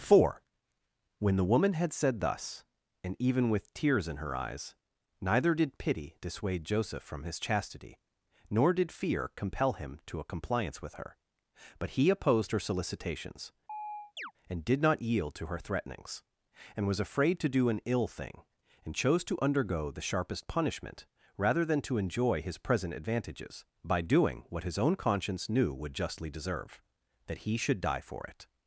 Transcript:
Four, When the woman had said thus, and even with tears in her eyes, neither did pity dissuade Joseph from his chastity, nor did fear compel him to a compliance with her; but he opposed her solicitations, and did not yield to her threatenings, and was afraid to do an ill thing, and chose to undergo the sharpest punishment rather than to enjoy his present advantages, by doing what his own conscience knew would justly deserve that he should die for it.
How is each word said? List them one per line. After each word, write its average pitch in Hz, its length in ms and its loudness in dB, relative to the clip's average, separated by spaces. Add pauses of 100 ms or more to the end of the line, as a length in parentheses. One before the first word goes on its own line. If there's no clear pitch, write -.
Four, 131 400 8 (760)
When 101 160 4
the 92 140 4
woman 175 240 6
had 160 200 -2
said 123 280 2
thus, - 440 -4 (360)
and 92 180 -4
even 127 320 4
with 104 220 0
tears 123 340 2
in 76 100 -6
her 71 180 -4
eyes, 64 400 -6 (460)
neither 123 320 2
did 151 240 0
pity 80 420 -4
dissuade 90 460 -4
Joseph 104 380 -2
from 71 200 -10
his 82 160 -8
chastity, - 600 -4 (500)
nor 131 240 4
did 170 180 0
fear 87 460 -2
compel 117 380 0
him 69 320 -10
to - 120 -8
a 76 60 -6
compliance 92 560 -4
with 73 140 -10
her; - 240 -14 (600)
but - 140 -6
he 135 160 4
opposed 131 440 2
her 107 80 2
solicitations, - 920 -6 (1000)
and 82 160 -6
did 135 160 2
not 156 200 2
yield 107 340 0
to 82 100 -8
her 82 120 -4
threatenings, - 640 -6 (540)
and 101 100 2
was 101 140 0
afraid 147 400 0
to 151 80 0
do 127 220 4
an 110 160 0
ill 123 200 2
thing, - 360 -12 (420)
and 78 100 -6
chose 160 300 2
to - 180 -4
undergo 101 480 0
the 71 120 -10
sharpest - 460 -4
punishment - 580 -4 (320)
rather 123 260 2
than 156 160 2
to 127 180 -2
enjoy 98 440 2
his 90 160 -6
present 92 340 0
advantages, 78 720 -6 (180)
by 87 200 2
doing 87 480 2
what 85 140 -4
his 90 140 -4
own 143 180 2
conscience 101 540 -2
knew 107 220 2
would 71 220 -6
justly 82 360 -4
deserve 76 520 -6 (440)
that 80 180 -6
he 107 120 0
should 113 240 0
die 71 220 -2
for - 240 -10
it. - 220 -18 (180)